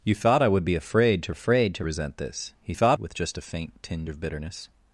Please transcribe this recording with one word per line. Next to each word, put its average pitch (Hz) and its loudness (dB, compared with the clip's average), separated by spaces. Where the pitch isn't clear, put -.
"You 107 2
thought 123 4
I 131 6
would 98 4
be 87 2
afraid 107 2
to 87 -8
afraid 113 2
to - -6
resent 78 -4
this," - -8
he 110 -8
thought, 120 4
with - -10
just - -6
a - -6
faint - -8
tinge 80 -6
of 76 -10
bitterness. 78 -8